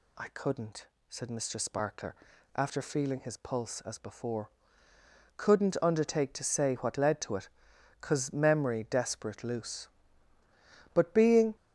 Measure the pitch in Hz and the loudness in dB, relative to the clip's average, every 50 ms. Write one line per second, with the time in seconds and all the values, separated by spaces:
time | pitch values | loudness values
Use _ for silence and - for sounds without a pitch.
0 | _ _ _ - - - _ - - 139 135 - 113 107 - - - _ _ _ | _ _ _ -14 -14 -12 _ -6 -4 -4 -4 -4 -8 -12 -12 -18 -20 _ _ _
1 | _ _ - - 123 117 117 113 - - - 110 - - - 95 107 104 _ - | _ _ -14 -12 -10 -8 -8 -8 -8 -8 -6 -8 -8 -6 -4 -4 -4 -4 _ -8
2 | - 95 - _ - - - _ _ _ _ - 139 135 - 143 - - - 151 | -10 -10 -10 _ -20 -20 -20 _ _ _ _ -2 -2 -2 -2 -6 -6 -4 -4 -2
3 | 143 135 135 131 - 127 113 - - - 135 123 117 - - - - 107 110 - | -2 -2 -4 -4 -6 -10 -12 -12 -8 -6 -4 -4 -4 -6 -10 -10 -10 -12 -12 -12
4 | - 101 - - - 120 113 110 104 - _ _ _ _ _ _ _ _ _ _ | -14 -16 -14 -8 -6 -6 -4 -6 -6 -8 _ _ _ _ _ _ _ _ _ _
5 | _ - - - _ _ _ - - 208 208 196 202 190 - - - 170 165 156 | _ -20 -20 -20 _ _ _ -2 4 4 6 6 6 0 0 2 2 2 2 2
6 | 151 - - 160 143 131 - - - - - - 147 135 127 - - 117 - 139 | 0 0 0 0 0 0 -2 -8 -4 -4 0 2 2 2 2 0 -2 -4 0 2
7 | 139 147 156 - - - 110 95 - - _ _ _ - _ _ - - _ _ | 2 2 2 0 -4 -4 -4 -4 -4 -10 _ _ _ -20 _ _ -20 -20 _ _
8 | - - 156 139 127 - - 143 151 151 156 156 143 127 117 113 107 - - 127 | -2 -2 -2 -2 -2 -4 -2 2 4 4 4 4 0 -2 -2 -4 -4 0 0 0
9 | 120 - - _ - 110 104 - - 117 120 117 113 - - - - _ _ _ | 0 -2 -8 _ -8 -10 -8 -8 -6 -6 -6 -6 -6 -10 -12 -14 -14 _ _ _
10 | _ _ _ _ _ _ _ _ _ _ _ _ _ - - - - - _ 175 | _ _ _ _ _ _ _ _ _ _ _ _ _ -20 -20 -20 -20 0 _ 2
11 | 170 - - 220 226 233 233 226 226 220 214 _ _ _ | 2 4 6 6 8 8 8 8 6 4 0 _ _ _